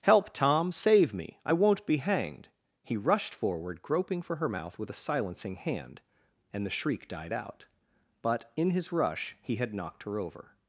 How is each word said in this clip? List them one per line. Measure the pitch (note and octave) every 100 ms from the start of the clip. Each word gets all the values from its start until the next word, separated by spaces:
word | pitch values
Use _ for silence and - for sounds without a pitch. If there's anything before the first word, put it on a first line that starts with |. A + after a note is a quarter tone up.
"Help, | - G#3+ -
Tom! | - C#3 D3+ F3+
Save | - G#3+ G#3+ C#3+
me. | F#2 D#2+ _
I | -
won't | E3+ G#3 G3+ -
be | D3+
hanged!" | D#3 F3+ E2+ C#2+ - _ _ _
He | - A2
rushed | A#2 G3+ -
forward, | - G#2 E2+ F2 F2
groping | - D#3+ F#3 F3
for | - D#3
her | D3+
mouth | F#2+ E2 -
with | G#2+
a |
silencing | - - D3 G2 F2+ G2+ F#2+
hand, | F3 G#2 B1+ - _ _ _ _ _
and | G2+ G2
the |
shriek | - D#3 A2 -
died | E2 E2
out. | A2+ G#2 - - _ _ _ _ _
But | A#2 A#2 - -
in | F3
his | F3+ E3
rush | D#3+ G#2 D#2+ - -
he | - A2
had | A#2+
knocked | G#2 E2 _
her | G#2+ G#2
over. | F2 - - _